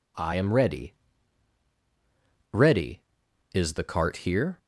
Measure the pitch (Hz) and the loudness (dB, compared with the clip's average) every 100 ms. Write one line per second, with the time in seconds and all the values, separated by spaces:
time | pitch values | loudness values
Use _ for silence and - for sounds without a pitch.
0 | _ - 82 87 98 120 120 71 58 _ | _ -8 -4 -2 2 2 2 -2 -12 _
1 | _ _ _ _ _ _ _ _ _ _ | _ _ _ _ _ _ _ _ _ _
2 | _ _ _ _ _ 101 151 110 65 - | _ _ _ _ _ 4 4 4 -2 -10
3 | _ _ _ _ _ 95 82 78 - 87 | _ _ _ _ _ -2 -2 -2 -4 0
4 | 82 - - 92 160 180 | -2 -2 -2 0 -2 -4